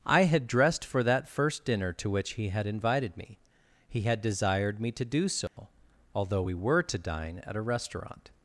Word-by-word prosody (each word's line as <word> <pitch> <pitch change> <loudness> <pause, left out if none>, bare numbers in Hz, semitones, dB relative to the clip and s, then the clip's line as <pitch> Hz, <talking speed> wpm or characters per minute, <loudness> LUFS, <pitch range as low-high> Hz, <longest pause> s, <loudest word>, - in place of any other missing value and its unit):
I 180 +4 +8
had 165 -8 +4
dressed 140 +7 +4
for 130 -2 +1
that 125 +2 +3
first 145 +1 0
dinner 100 -9 0
to 95 +5 -5
which 100 -1 -1
he 110 -4 -4
had 105 +2 -2
invited 110 +1 0
me. - - -15 0.5
He 115 - -3
had 115 -1 +1
desired 100 -1 +1
me 115 +1 -2
to 130 +2 -4
do 150 +10 +1
so, 190 - -4 0.5
although 100 -1 0
we 90 0 -2
were 130 - +3
to 100 - -3
dine 80 0 -7
at 100 - -8
a 105 - -2
restaurant. 120 +1 -5
115 Hz, 200 wpm, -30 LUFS, 100-130 Hz, 0.5 s, I